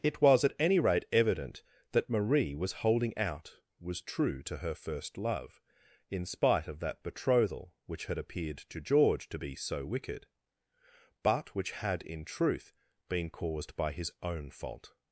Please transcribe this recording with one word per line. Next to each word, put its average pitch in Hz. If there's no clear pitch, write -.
It -
was 139
at 139
any 180
rate 92
evident 101
that 117
Marie 110
was 87
holding 113
out, 80
was 87
true 85
to -
her 78
first -
love, 98
in 90
spite 104
of 78
that 82
betrothal 87
which 85
had 82
appeared 78
to -
George 127
to 80
be 71
so 71
wicked, -
but 110
which 95
had 92
in 80
truth 113
been 87
caused 80
by 78
his 82
own 80
fault. -